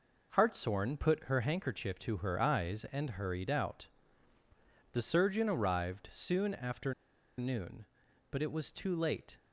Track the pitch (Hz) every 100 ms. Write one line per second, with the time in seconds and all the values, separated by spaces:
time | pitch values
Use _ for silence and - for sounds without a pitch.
0 | _ _ _ - 226 - 120 101 104 147
1 | 156 156 - 131 117 175 139 110 101 -
2 | - 101 98 90 131 127 85 107 - 139
3 | 147 95 98 90 92 143 92 - - _
4 | _ _ - _ _ _ - - _ 120
5 | - 170 196 202 226 156 98 90 87 92
6 | - - - 180 208 - 123 - 139 131
7 | _ _ _ - 123 123 87 - 107 _
8 | _ _ _ 135 147 156 151 - 190 170
9 | 165 104 - - _